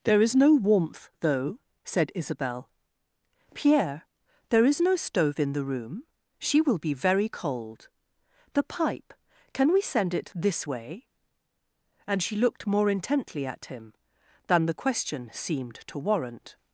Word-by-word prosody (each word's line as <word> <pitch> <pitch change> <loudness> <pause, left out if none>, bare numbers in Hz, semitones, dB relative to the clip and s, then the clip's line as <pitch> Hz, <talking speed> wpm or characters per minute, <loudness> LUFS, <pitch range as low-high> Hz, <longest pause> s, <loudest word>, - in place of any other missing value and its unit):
"There 210 -2 +5
is 230 +3 +3
no 280 +3 +8
warmth, 200 - +2
though," 145 - -1 0.2
said 160 -6 0
Isabel. 130 -7 -5 0.8
"Pierre, 280 - +2 0.4
there 225 0 +6
is 290 +5 +3
no 370 +2 +4
stove 165 - 0
in 140 -2 0
the 145 -1 -2
room. 135 - -6 0.3
She 295 - +3
will 270 - +2
be 150 -1 -2
very 190 +9 +2
cold. 120 - -7 0.6
The 285 - +2
pipe 330 +2 -4 0.4
can 275 +5 +3
we 390 - +5
send 205 - -1
it - - -4
this 175 -1 -1
way?" 145 - -8 1.0
And 200 -2 -1
she 210 +3 -2
looked 230 -1 0
more 205 0 +3
intently 200 - -2
at 130 - -8
him, 110 -4 -13 0.5
than 170 -2 +4
the 165 - 0
question 155 - -3
seemed 130 -8 -5
to 145 - -8
warrant. 140 - -3
180 Hz, 145 wpm, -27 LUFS, 140-235 Hz, 1.0 s, no